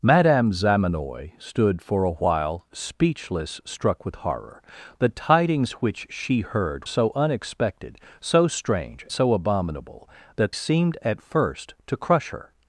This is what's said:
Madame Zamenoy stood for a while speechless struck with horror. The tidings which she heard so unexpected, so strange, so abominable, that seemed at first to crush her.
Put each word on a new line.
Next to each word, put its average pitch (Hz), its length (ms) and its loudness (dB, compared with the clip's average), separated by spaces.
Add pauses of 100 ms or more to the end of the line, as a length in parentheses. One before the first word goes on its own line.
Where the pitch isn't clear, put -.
Madame 139 480 6
Zamenoy 87 840 0
stood 101 420 0
for 98 240 -2
a 90 100 0
while 80 600 -2
speechless - 920 -4
struck - 380 -2
with 92 120 -8
horror. 55 480 -8 (340)
The 123 120 2
tidings 156 640 2
which - 360 -4
she - 320 -2
heard 82 460 -4
so 113 280 0
unexpected, 135 840 -4 (200)
so 170 280 4
strange, 85 640 -4
so 127 240 2
abominable, 87 760 -2 (280)
that 107 180 0
seemed 165 500 0
at 110 180 -2
first - 540 -4 (140)
to 135 100 -4
crush - 320 0
her. - 220 -14 (160)